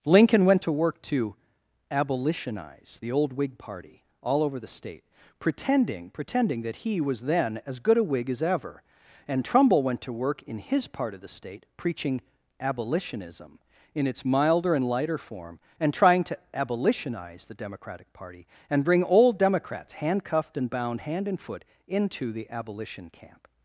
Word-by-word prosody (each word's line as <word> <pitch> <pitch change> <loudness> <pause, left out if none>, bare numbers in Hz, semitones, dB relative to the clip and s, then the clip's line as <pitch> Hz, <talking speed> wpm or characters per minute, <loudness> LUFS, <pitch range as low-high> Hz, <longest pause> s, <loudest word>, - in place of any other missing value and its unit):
Lincoln 205 +5 +8
went 190 -1 +6
to 165 - -1
work 160 +2 0
to 120 -9 -2 0.6
Abolitionize 130 - -3
the 115 +1 -7
old 145 -1 +1
Whig 135 -1 -3
party 100 -5 -14 0.2
all 145 +2 +1
over 135 -3 -2
the 110 - -14
State, - - -10 0.4
pretending 165 - 0
pretending 155 - -1
that 115 -1 -6
he 220 -6 -3
was 135 -5 -2
then 125 -7 0
as 130 -2 -8
good 225 - +5
a 230 - +5
Whig 130 - -2
as 130 +5 -2
ever; 180 +1 -2 0.4
and 130 -2 -1
Trumbull 255 - +6
went 130 -2 -2
to 125 - -8
work 130 +5 -3
in 110 -2 -9
his 275 -1 -1
part - - -6
of - - -19
the - - -15
State - - -11
preaching 145 -7 -3 0.4
Abolitionism 120 - -5 0.4
in 145 -2 0
its 135 +1 -4
milder 160 +6 +4
and 130 -3 +1
lighter 150 +6 -1
form, 85 -7 -14 0.2
and 155 -2 +2
trying 180 -1 +6
to - - -6 0.2
Abolitionize 120 - -2
the - - -14
Democratic - - -12
party 90 -1 -16 0.2
and 145 -1 +2
bring 180 +3 +5
old 220 +4 +6
Democrats 195 -3 0
handcuffed 160 -2 -2
and 125 -3 -1
bound 120 -1 -4
hand 170 +6 -4
and 195 -4 -3
foot - - -11 0.2
into 190 - -2
the 110 -1 -9
Abolition 110 -6 -9
camp. - - -25
140 Hz, 170 wpm, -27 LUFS, 120-175 Hz, 0.6 s, Lincoln